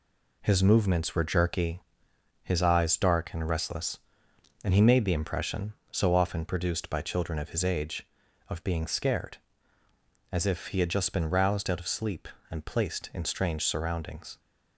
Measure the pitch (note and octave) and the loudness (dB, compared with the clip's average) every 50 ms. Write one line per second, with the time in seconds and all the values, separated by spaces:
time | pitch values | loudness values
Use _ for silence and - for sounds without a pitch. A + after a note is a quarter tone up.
0 | _ _ _ _ _ _ _ _ - - G2 F#2 F#2+ G2 A2 A#2 G#2 F#2+ F2+ E2+ | _ _ _ _ _ _ _ _ 2 2 4 4 6 6 6 6 6 2 0 0
1 | D#2+ - - F2 D#2+ D#2 - F2+ F2 E2+ - F2+ F2 E2 E2 F2 _ _ _ _ | 0 -2 -2 -2 -2 2 2 2 2 2 2 -2 -2 -2 -4 -8 _ _ _ _
2 | _ _ _ _ _ _ _ _ _ - F2+ E2 F2+ F2 F2 E2+ E2+ E2 - - | _ _ _ _ _ _ _ _ _ -2 0 2 4 4 6 4 4 2 0 2
3 | - F#2 F2 E2 D#2 - - E2 D#2+ D#2+ E2 D#2+ - - - D#2+ - - - - | 4 4 4 2 0 -4 -6 -4 -2 -2 -2 -2 -4 -6 -8 -6 -6 -8 -10 -10
4 | _ _ _ _ _ _ _ _ _ _ _ _ - F#2 F2+ G2+ G#2+ A#2 B2+ C3 | _ _ _ _ _ _ _ _ _ _ _ _ 0 2 4 6 8 8 6 6
5 | G#2+ F#2+ F2 D#2 D#2 - - D#2 D#2+ - - - G2 G#2+ - _ _ _ - - | 4 2 0 0 -2 -4 -4 -6 -4 -4 -6 -6 -6 -6 -10 _ _ _ -4 0
6 | - F2+ F2 F2+ F2+ - - E2 D#2+ - F#2+ E2+ F2+ F2 E2 - - - - D2 | 2 4 4 4 2 2 -2 -6 -4 -2 -4 -2 -2 -2 -4 -4 -6 -4 -6 -6
7 | D2 - - F2+ E2+ - D#2+ D2+ D2+ - - D#2 F#2 F#2 F2+ D#2 D#2 D#2+ - - | -4 -2 -2 -2 -2 -2 -4 -4 -4 -4 -4 -2 0 0 0 -2 -4 -6 -8 -12
8 | - _ _ _ _ _ _ _ _ _ - E2 _ F#2+ F2 D#2+ D#2+ - - - | -14 _ _ _ _ _ _ _ _ _ -10 -6 _ -2 0 0 -2 -2 -4 -2
9 | - C3+ B2 F#2 - - - - _ _ _ _ _ _ _ _ _ _ _ _ | 0 0 0 0 -4 -8 -16 -20 _ _ _ _ _ _ _ _ _ _ _ _
10 | _ _ _ _ _ _ - F2 E2 G2+ F2+ - - - - F#2 F2+ E2+ - G2+ | _ _ _ _ _ _ -4 0 0 0 -2 -2 -6 -4 0 0 0 2 0 -2
11 | F2+ - - F#2 E2 D#2 E2+ F#2 F#2+ G2 G#2 G2+ - - F2+ E2+ F2+ - - - | -2 0 0 0 0 2 2 2 4 2 2 0 -2 -2 -4 -2 -4 -8 -6 -4
12 | A2 A2 F#2 - _ - - _ _ _ E2+ D#2+ - - - A#2+ G#2+ E2+ - - | -4 -4 -4 -6 _ -18 -20 _ _ _ -8 -8 -8 -4 -2 -2 -2 -2 -4 -10
13 | - - - F2+ F2 - - - F#2+ F2 D#2+ D2+ - - - D#2+ D#2+ E2 E2+ E2 | -12 -8 -8 -6 -6 -6 -4 -2 -2 -2 -2 -2 -4 -4 -2 -2 -2 -2 -4 -4
14 | D#2+ - D2+ D#2 - - - _ _ _ _ _ _ _ _ | -6 -8 -12 -12 -14 -16 -18 _ _ _ _ _ _ _ _